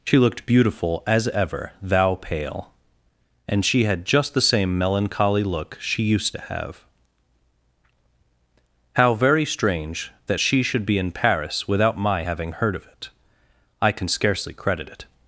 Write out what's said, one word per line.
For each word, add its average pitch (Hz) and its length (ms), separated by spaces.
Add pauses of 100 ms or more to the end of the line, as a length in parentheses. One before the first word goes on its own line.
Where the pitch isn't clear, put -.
She - 120
looked 120 280
beautiful 107 600
as 110 240
ever, 92 520
thou 95 340
pale; - 580 (760)
and 101 180
she 123 180
had 95 220
just 143 280
the 131 80
same 92 360
melancholy 101 680
look 85 360
she - 240
used 107 320
to - 100
have." - 420 (2000)
"How 123 200
very 143 300
strange 82 680 (160)
that 92 140
she 135 240
should 113 220
be 101 140
in 92 120
Paris 85 560
without 104 300
my 98 260
having 82 320
heard 101 240
of - 100
it! - 240 (720)
I 107 120
can 90 160
scarcely 95 460
credit 82 340
it. - 180 (220)